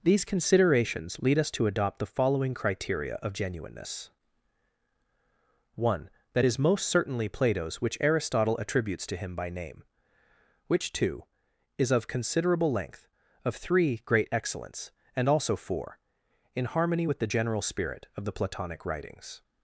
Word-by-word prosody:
These 185 +3 +5
considerations 155 - +4
lead 130 +4 +4
us 155 0 +2
to 115 - +1
adopt 100 -1 -1
the 105 - -3
following 130 +1 +1
criteria 100 -5 -2
of 105 -3 -5
genuineness: 95 -5 -7 1.7
one, 110 -9 0 0.2
That 125 +1 +4
is 125 -1 +3
most 175 +8 +4
certainly 130 -11 +2
Plato's 100 -9 -1
which 115 -1 -1
Aristotle 125 -7 +3
attributes 110 -4 -1
to 100 - -5
him 90 -1 -8
by 90 0 -4
name, 85 -2 -10 0.8
which - - +1
two, - - -1 0.5
is 135 -2 +2
of 120 -4 +3
considerable 165 +6 +1
length, 120 - -5 0.4
of - - -1
three, 170 -9 +2
great 110 -2 +3
excellence, - - -4 0.2
and 125 0 +1
also 145 -1 +4
four, - - -7 0.6
in 125 0 -1
harmony 170 +5 +1
with 145 -5 -1
the 115 - 0
general 110 -1 0
spirit - - -4
of - - -7
the - - -4
Platonic - - -5
writings. - - -8
125 Hz, 145 wpm, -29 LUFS, 105-150 Hz, 1.7 s, These